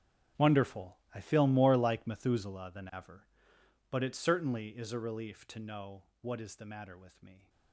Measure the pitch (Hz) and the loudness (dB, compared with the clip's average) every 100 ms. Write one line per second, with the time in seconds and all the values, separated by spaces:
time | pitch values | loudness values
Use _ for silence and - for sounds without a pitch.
0 | _ _ _ - 151 143 123 110 92 _ | _ _ _ 4 6 6 2 -4 -16 _
1 | _ - - 151 139 131 131 131 120 113 | _ -18 0 4 6 6 6 6 4 0
2 | - 110 127 120 101 95 92 95 95 92 | -6 -4 -2 -2 -2 -10 -12 -12 -12 -14
3 | 92 90 _ _ _ _ _ _ _ 131 | -16 -20 _ _ _ _ _ _ _ -4
4 | 127 - - 175 151 117 107 104 113 120 | -4 -2 0 0 0 -4 -8 -10 -8 -6
5 | 113 113 110 98 - 110 107 107 98 98 | -6 -8 -10 -14 -16 -14 -12 -12 -12 -16
6 | _ _ 120 117 107 - 104 107 98 90 | _ _ -8 -8 -10 -14 -14 -14 -14 -18
7 | 92 _ 98 95 101 _ _ | -20 _ -20 -20 _ _ _